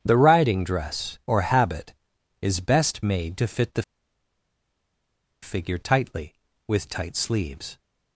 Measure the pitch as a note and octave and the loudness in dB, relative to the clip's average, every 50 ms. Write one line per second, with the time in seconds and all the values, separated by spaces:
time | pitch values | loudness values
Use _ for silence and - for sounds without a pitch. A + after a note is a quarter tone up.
0 | _ - A#2 B2 C3+ D#3 E3 E3+ D#3+ A#2+ G2 F#2+ F#2 G2 F2+ F2 D2+ D2+ - - | _ 4 4 6 8 6 6 6 4 2 2 0 0 -2 -2 -4 -4 -6 -8 -10
1 | - - - - _ - A#2 G2+ F2+ - B2+ C3 A#2 E2+ E2+ - - - _ _ | -10 -10 -12 -14 _ 0 0 0 2 2 2 2 2 2 -2 -8 -10 -14 _ _
2 | _ _ _ _ _ _ _ _ - G2 F#2+ F2 F2+ - C3 D#3 D3+ - - - | _ _ _ _ _ _ _ _ -2 -2 -2 -2 0 2 2 2 2 0 -4 -4
3 | - G2+ G2 F2+ E2 E2 F2+ - A#2+ A2 - - A#2+ - _ - - _ _ _ | -2 -2 -2 -2 -4 -6 -4 -4 -4 -4 0 -2 -2 -2 _ -6 -6 _ _ _
4 | _ _ _ _ _ _ _ _ _ _ _ _ _ _ _ _ _ _ _ _ | _ _ _ _ _ _ _ _ _ _ _ _ _ _ _ _ _ _ _ _
5 | _ _ _ _ _ _ _ _ - - - G2 E2+ - F2+ E2+ _ - C3+ C3+ | _ _ _ _ _ _ _ _ -14 -6 -6 -4 -4 -2 -6 -6 _ 2 2 2
6 | B2 - - F2 D2+ D#2 _ _ _ _ _ _ _ - G#2+ G2 - - - - | 2 -4 -8 -12 -12 -12 _ _ _ _ _ _ _ -2 0 0 0 -4 -8 -8
7 | E2+ E2+ - - - - A#2 G#2+ F2+ C#2+ C#2 - - - - _ _ _ _ _ | -8 -6 -6 -8 -4 -2 -2 -2 -2 -4 -8 -12 -16 -16 -18 _ _ _ _ _
8 | _ _ _ | _ _ _